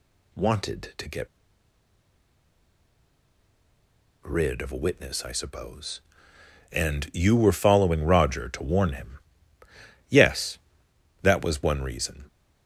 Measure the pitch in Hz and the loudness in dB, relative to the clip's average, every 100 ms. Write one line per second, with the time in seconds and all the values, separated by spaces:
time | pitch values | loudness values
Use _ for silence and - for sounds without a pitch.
0 | _ _ _ - 101 107 - 53 - - | _ _ _ -2 0 0 -4 -10 -14 -14
1 | 76 76 60 _ _ _ _ _ _ _ | -12 -10 -12 _ _ _ _ _ _ _
2 | _ _ _ _ _ _ _ _ _ _ | _ _ _ _ _ _ _ _ _ _
3 | _ _ _ _ _ _ _ _ _ _ | _ _ _ _ _ _ _ _ _ _
4 | _ _ - 82 73 60 67 64 71 - | _ _ -4 -2 -2 -4 -8 -4 -4 -6
5 | 65 64 65 60 69 - 60 65 - - | -10 -10 -8 -10 -10 -12 -14 -14 -14 -14
6 | _ _ _ - - - _ - 80 73 | _ _ _ -20 -20 -20 _ -2 -2 -2
7 | 71 - 92 117 107 90 104 101 95 82 | -6 0 4 6 4 4 4 6 4 0
8 | 78 90 73 69 67 - 69 90 92 67 | 4 4 4 0 -10 -10 -2 0 0 -4
9 | - - _ _ _ _ - - - _ | -12 -20 _ _ _ _ -20 -20 -20 _
10 | _ 139 80 - - - _ _ _ _ | _ 6 6 2 -10 -12 _ _ _ _
11 | _ _ 95 87 57 78 80 73 65 57 | _ _ 2 2 0 -2 -2 -2 -6 -8
12 | - 65 67 _ _ _ | -10 -12 -20 _ _ _